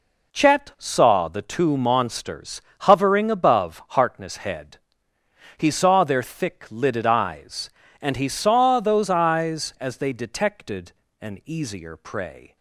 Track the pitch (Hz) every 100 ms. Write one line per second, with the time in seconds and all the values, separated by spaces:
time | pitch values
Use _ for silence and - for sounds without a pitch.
0 | _ _ _ - 285 285 - _ - -
1 | 127 98 82 98 - - 170 139 120 127
2 | 120 - - 76 - - _ _ - 190
3 | 196 202 220 208 165 113 87 80 - -
4 | 120 - 92 - 104 80 73 - _ _
5 | _ _ _ _ - - 156 - 185 190
6 | 151 131 120 - 180 _ - 110 135 117
7 | 113 117 95 73 73 - - _ _ _
8 | 143 131 135 - 208 240 254 254 208 214
9 | 190 175 165 160 165 160 - _ 131 -
10 | 139 120 117 - 208 - - 98 87 _
11 | _ _ 107 98 - 160 131 101 80 80
12 | - 110 87 64 62 _